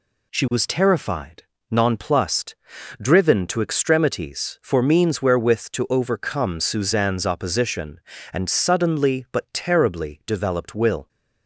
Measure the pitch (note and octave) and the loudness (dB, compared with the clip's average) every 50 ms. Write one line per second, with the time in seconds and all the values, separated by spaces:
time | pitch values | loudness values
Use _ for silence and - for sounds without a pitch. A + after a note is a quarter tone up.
0 | _ _ _ _ _ _ - - C3+ B2 B2 A#2+ - - - D#3 F#3+ G3 F#3 D3+ | _ _ _ _ _ _ -4 -2 -2 0 0 -2 -2 -2 0 2 4 4 4 2
1 | - - F2+ D#2 C#2+ C#2+ - - _ _ _ _ _ _ A2 A#2 A2+ A#2+ A#2 G#2 | 0 -4 -4 -4 -6 -10 -16 -20 _ _ _ _ _ _ 2 2 4 2 2 -2
2 | - - D3 C3+ G2+ E2+ - - - - - _ _ _ - - - - - _ | -2 0 2 2 2 0 -4 -6 -6 -10 -18 _ _ _ -18 -18 -16 -16 -14 _
3 | G2+ A#2+ D#3 F#3+ F3+ D#3+ B2+ G2+ F2+ - - A2+ G#2+ - - - - - D#3+ D#3+ | 2 4 4 6 6 6 4 4 2 -2 -2 -4 -2 -2 -2 -4 2 2 4 4
4 | E3 F3+ - - E2 C#2 C#2 - - - - _ _ - - B2+ A#2+ C#3+ D#3 F3 | 4 0 0 -4 -8 -8 -8 -10 -10 -10 -10 _ _ 0 0 2 4 4 4 4
5 | F3 E3+ C#3+ - C3+ C3 B2+ B2 A2+ A#2+ A#2 A2 - - - - A#2 - C3 C3 | 4 2 0 0 2 2 2 4 4 2 2 2 0 -10 -6 -6 -2 0 0 0
6 | B2 A#2+ A#2+ - - - - C#3+ B2+ G2 E2+ E2 - - - A2 G2 F#2+ G#2+ G#2+ | 0 -2 -4 -4 -4 -6 -2 -2 -2 -2 -2 -2 -4 -2 -2 -2 -2 0 0 2
7 | G2+ G2 F#2+ F#2 F2+ G2 F2 F2 - F2+ E2+ A#2 B2 - - F2+ D#2 D2+ D2 - | 2 0 0 0 -2 -2 -2 -2 -4 -4 -2 -2 -2 -2 -4 -8 -8 -10 -12 -18
8 | _ - - - - - - - F#2 F2+ - - - - F3 F3 F3 E3+ D#3+ D3 | _ -20 -20 -20 -16 -8 -4 -4 -2 -2 -2 -2 0 0 2 2 2 0 0 2
9 | C#3 C#3 C3 C3 B2 _ - C3 _ _ - - - F3+ F3 E3+ C#3 G#2+ E2+ E2 | 2 0 0 -2 -6 _ -6 -6 _ _ -12 -8 -2 0 2 2 2 2 0 -4
10 | D#2+ D2 D2 _ _ - A2 F#2 G2+ F#2+ F2 E2+ E2 - - G#2+ A2+ A2+ F#2+ D2 | -8 -8 -8 _ _ -6 -4 -2 -2 -2 -2 -4 -6 -6 -4 0 0 0 0 0
11 | C2+ _ _ _ _ _ _ _ _ | -6 _ _ _ _ _ _ _ _